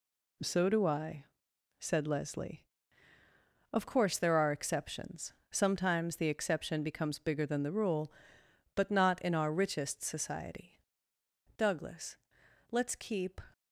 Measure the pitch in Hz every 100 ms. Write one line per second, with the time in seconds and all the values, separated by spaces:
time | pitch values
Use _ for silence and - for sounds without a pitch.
0 | _ _ _ _ - 180 185 220 185 147
1 | 156 156 - _ _ _ _ _ - 160
2 | 151 143 147 - - - _ _ _ _
3 | - - _ _ _ _ _ 226 - 269
4 | 196 - 170 160 151 147 - 151 - -
5 | - - - _ _ - 196 190 185 170
6 | 170 - 156 147 - 160 - 156 151 -
7 | 151 147 - 147 147 147 143 202 208 156
8 | 151 - - - - _ _ - 196 202
9 | 185 180 180 165 151 160 196 - 139 -
10 | - 151 - 151 156 - 175 _ _ _
11 | _ _ _ _ _ - 214 170 - 165
12 | - - _ _ - _ _ 233 247 -
13 | - 208 180 - - _ _